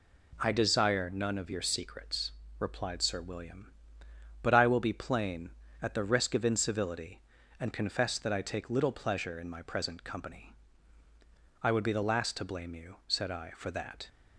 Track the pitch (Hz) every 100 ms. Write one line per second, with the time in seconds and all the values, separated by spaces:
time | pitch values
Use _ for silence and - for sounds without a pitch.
0 | _ - - - 113 110 107 - 104 98
1 | 90 95 101 98 90 92 - - 87 -
2 | - - - - - - 104 - 92 87
3 | - 90 87 87 82 92 107 - - -
4 | - - - - 120 120 120 123 110 101
5 | - 120 101 85 87 - - - 117 113
6 | 101 120 - 117 117 113 - 107 92 85
7 | 82 101 - - - - 113 - 101 -
8 | 120 - 113 101 92 107 - 120 143 -
9 | - 95 90 85 87 82 85 101 85 85
10 | - 90 78 - - - - - - -
11 | - - - - - _ 120 113 107 107
12 | 104 117 113 - 95 90 85 82 82 90
13 | - - 95 87 82 - 95 87 - -
14 | - - -